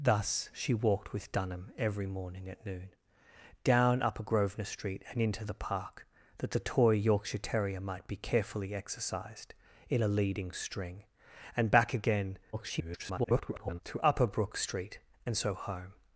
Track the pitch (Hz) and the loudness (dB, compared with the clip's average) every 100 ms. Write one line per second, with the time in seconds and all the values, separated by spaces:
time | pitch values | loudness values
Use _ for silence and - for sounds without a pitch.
0 | 135 107 104 - - - - 113 113 98 | 4 4 2 -4 -6 -6 0 2 4 2
1 | - 104 - 98 92 90 92 - 113 104 | 0 -8 -4 -2 -2 -6 -10 -2 -2 0
2 | 95 95 92 92 92 95 104 90 95 _ | -4 -4 -6 -8 -10 -10 -8 -8 -10 _
3 | _ _ _ - - - - 123 123 123 | _ _ _ -20 -20 -2 4 6 6 4
4 | 120 - 107 110 101 - 98 - 104 95 | 0 -2 2 4 4 0 -8 -4 -6 -6
5 | - 120 113 101 107 107 - 95 92 - | -4 0 0 0 -6 -6 -2 -2 -4 -14
6 | - _ - - - 117 - - 117 107 | -20 _ -20 -8 -2 -2 0 6 6 6
7 | 107 101 - 104 - 117 101 95 98 90 | 4 2 2 -6 -2 -2 -2 -4 -6 -8
8 | - 101 - 117 101 107 98 101 - - | -8 -8 0 0 0 -6 -4 -6 -8 -8
9 | - 92 107 110 - - - - - 123 | -4 -6 -6 -14 -18 -20 -20 -20 -2 2
10 | 107 101 101 98 92 - - 104 90 92 | 4 4 2 0 -4 -6 -8 -6 -6 -10
11 | - _ - - - - 113 117 117 113 | -18 _ -20 -20 -6 0 6 6 6 0
12 | 113 104 98 95 _ 107 - - 85 85 | 2 2 0 -6 _ -10 -4 -6 -4 -8
13 | - 92 - 73 - - - 87 - - | -6 -2 2 2 2 -6 -6 -6 -6 2
14 | 156 - 117 117 101 - - 101 98 - | 2 4 2 2 -2 -2 -4 -4 -6 -14
15 | _ _ - 110 107 92 - 90 92 - | _ _ -4 -2 -2 -2 -6 -6 -8 -18
16 | _ | _